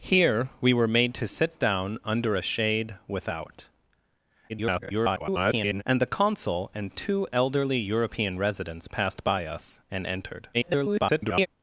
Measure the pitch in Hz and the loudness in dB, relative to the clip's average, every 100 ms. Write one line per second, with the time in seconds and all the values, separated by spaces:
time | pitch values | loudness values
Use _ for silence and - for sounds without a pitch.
0 | - 185 165 110 131 - 127 120 113 117 | 4 4 6 4 -2 2 4 4 4 4
1 | 123 - 110 - 160 - 117 95 95 110 | 4 0 -6 0 -2 2 0 2 -2 -4
2 | 107 113 117 98 - - 110 110 110 98 | -2 0 0 0 -2 0 0 0 -4 -10
3 | - 98 - 82 - - - _ _ _ | -6 -4 -4 -6 -10 -16 -20 _ _ _
4 | _ _ _ _ _ 110 107 90 - 104 | _ _ _ _ _ -4 0 0 0 2
5 | 117 95 - 92 98 117 104 98 - 127 | 2 2 0 2 2 2 0 0 0 0
6 | 123 - 208 208 - 87 98 107 98 - | 0 2 0 0 -2 -2 -4 -6 -8 -6
7 | - 98 95 123 131 139 139 131 98 110 | -2 -2 0 0 2 0 0 -2 0 0
8 | 117 - 104 92 101 98 87 82 - - | 0 -2 -2 0 0 -2 -8 -8 -8 -2
9 | 95 - - 95 80 80 - - _ 98 | -2 -2 -2 -2 -4 -8 -12 -20 _ -6
10 | 90 92 - - - 120 - 143 143 208 | -4 -6 -6 -14 -4 -2 0 0 0 0
11 | 95 151 107 95 185 _ | 0 0 0 0 -2 _